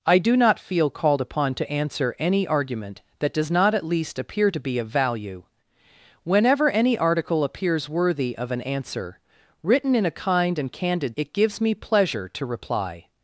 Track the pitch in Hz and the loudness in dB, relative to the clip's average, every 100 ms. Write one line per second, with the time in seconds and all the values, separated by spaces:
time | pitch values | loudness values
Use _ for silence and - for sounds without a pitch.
0 | - 185 190 247 240 - - 175 151 - | 4 4 4 4 4 2 -2 0 0 2
1 | 156 143 127 - 139 131 - 147 147 - | 2 2 0 0 -2 -2 -4 -2 -4 -2
2 | 127 - 170 196 190 147 135 117 101 101 | -2 0 0 0 0 -2 -2 -6 -8 -12
3 | _ _ 147 156 151 175 202 214 160 170 | _ _ -2 0 0 2 2 0 -2 -4
4 | 156 - 127 - 208 156 131 123 113 139 | -4 -8 -6 0 0 0 -4 -4 -2 0
5 | 131 117 104 92 - _ _ _ _ _ | 0 -2 -6 -12 -16 _ _ _ _ _
6 | - _ 165 196 233 269 294 214 247 247 | -20 _ 0 2 4 4 2 2 2 2
7 | 165 165 - 160 143 - 180 165 147 160 | 2 0 0 0 0 -2 -2 -2 -2 0
8 | 180 147 127 117 120 123 131 139 131 117 | 0 0 -2 -4 -4 -4 -2 -6 -4 -8
9 | 90 - _ _ _ _ 165 269 269 247 | -8 -12 _ _ _ _ 2 2 4 2
10 | 185 - - 180 175 165 135 - 180 175 | 0 -2 0 0 2 0 -4 -4 -2 -2
11 | 139 113 147 - 214 - 220 214 - 214 | -2 -4 -4 0 0 2 -2 -2 0 2
12 | 185 110 92 - 123 120 - 113 95 87 | 2 -2 -8 -8 -6 -6 -2 -2 -2 -8
13 | _ _ | _ _